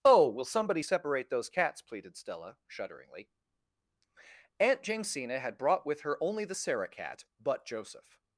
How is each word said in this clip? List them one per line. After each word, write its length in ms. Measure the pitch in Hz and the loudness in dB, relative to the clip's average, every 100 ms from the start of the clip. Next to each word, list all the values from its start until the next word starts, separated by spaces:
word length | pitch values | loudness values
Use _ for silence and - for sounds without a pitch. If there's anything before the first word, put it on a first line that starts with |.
"Oh, 260 | 277 233 143 | 10 10 8
will 160 | 110 | 2
somebody 380 | 127 220 214 165 | -2 0 0 0
separate 480 | 147 185 147 139 123 | 0 0 2 -2 0
those 200 | 123 - | -4 -2
cats?" 320 | - 160 - | -2 -2 -2
pleaded 340 | - 107 90 - | -12 -12 -12 -14
Stella, 420 | - 87 85 - _ | -10 -10 -12 -18 _
shudderingly. 640 | - 95 78 67 76 - _ _ _ _ _ _ _ _ - - - _ _ | -12 -10 -12 -18 -18 -18 _ _ _ _ _ _ _ _ -20 -20 -20 _ _
Aunt 240 | 220 269 | 2 2
Jamesina 580 | 208 220 208 143 123 131 | -2 -6 -4 -6 -6 -4
had 180 | 127 - | -6 -2
brought 280 | 135 185 147 | 0 2 0
with 160 | 147 | -4
her 160 | 151 143 | -4 -2
only 220 | 165 214 | -2 -4
the 100 | 202 | -6
Sarah 360 | 190 - 123 92 | -6 -4 -4 -4
cat 360 | - 78 64 - _ | -8 -12 -12 -20 _
but 260 | 113 127 | -4 -4
Joseph. 540 | - 113 104 - _ _ _ | -6 -10 -10 -18 _ _ _